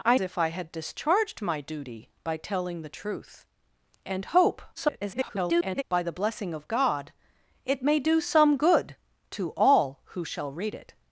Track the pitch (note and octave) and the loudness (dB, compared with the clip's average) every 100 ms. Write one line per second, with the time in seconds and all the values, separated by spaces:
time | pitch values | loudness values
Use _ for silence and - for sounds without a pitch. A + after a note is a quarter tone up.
0 | A3+ B3+ F#3 - D#3+ E3 E3 D#3+ - - | 4 2 2 0 -2 -2 -6 -8 -10 -6
1 | D4 G4 G#4+ - G3 D3+ C#3 D#3 B2+ A2+ | 0 2 0 -4 -4 -4 -6 -8 -8 -12
2 | B2 _ E3+ D#3+ - F#3+ F3+ E3+ D#3 - | -16 _ -6 -6 -4 -4 -2 -6 -10 -10
3 | G#3 F3+ - - _ _ _ _ _ _ | -8 -8 -10 -20 _ _ _ _ _ _
4 | - F#3+ F#3 F4 C#4 - - - - - | -8 -6 2 4 4 2 -16 -2 -2 -2
5 | G3+ G3+ - - F3 E4+ F#3+ F#3+ - F3+ | -6 -4 -4 -2 0 0 0 -4 0 0
6 | E3 D#3 G#3 - F#3 D#3+ - A#3 C4 D3 | 0 -2 -4 -2 -6 -6 -4 0 0 0
7 | C#3 _ _ _ _ _ - C4+ C4+ D4+ | -6 _ _ _ _ _ -4 0 2 2
8 | D#4 D#4+ - D#4 D4+ C#4+ D#4+ D#4+ C#3 - | 2 0 4 6 6 6 4 4 2 -14
9 | _ _ _ - F3+ - A#3 C4 C#3 C#3 | _ _ _ -6 -6 2 6 6 2 -6
10 | _ F#3 E3 - D3 C#3+ G#3+ - - _ | _ -8 -6 -6 -6 -4 -6 -8 -14 _
11 | _ | _